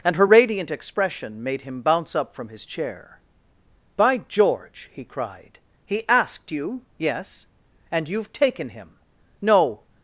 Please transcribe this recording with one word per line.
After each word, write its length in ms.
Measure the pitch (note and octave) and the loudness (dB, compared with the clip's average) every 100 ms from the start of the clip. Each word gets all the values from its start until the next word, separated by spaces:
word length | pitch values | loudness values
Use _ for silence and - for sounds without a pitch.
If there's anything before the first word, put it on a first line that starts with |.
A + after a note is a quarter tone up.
And 120 | F3 | 0
her 100 | E3+ | 4
radiant 460 | G3 A3 B3 G#3 D#3 | 8 8 6 -2 -6
expression 720 | D3+ - - F#3+ - A#2+ G#2+ | -8 -6 -2 -2 -4 -12 -8
made 200 | B2 C3+ | -6 -6
him 200 | C3+ B2+ | -8 -4
bounce 340 | C3+ E3 D#3+ D#3+ | 0 0 0 -4
up 180 | C3 | -4
from 140 | - A2 | -10 -12
his 160 | A2 | -12
chair. 560 | - - C#3 F#2 - - _ _ _ _ _ _ _ - | -10 -6 -6 -8 -18 -20 _ _ _ _ _ _ _ 2
"By 200 | A3+ B3+ | 2 2
George," 720 | - G3+ G3 G#2+ F2+ - - | -4 2 4 2 -6 -20 -16
he 120 | - | -16
cried, 560 | B2 - A2+ F#2 - _ _ _ | -12 -8 -8 -10 -20 _ _ _
"he 240 | _ G#3 - | _ -6 2
asked 420 | B3 F#3 - - | 2 2 -6 -8
you!" 360 | D3+ D3+ B3 _ _ | -6 -6 -8 _ _
"Yes!" 500 | D#3 B2+ F#3+ - - _ _ _ _ | -4 -2 -6 -10 -12 _ _ _ _
"And 160 | E3 D3+ | -6 -4
you've 240 | G#3 G#3+ | -6 -6
taken 380 | - C4+ - C3+ | 0 0 0 -12
him!" 280 | G#2+ G2 _ _ _ _ _ | -12 -20 _ _ _ _ _
"No!" 420 | G#3 G3+ D3 G#2 _ _ | 4 6 6 -2 _ _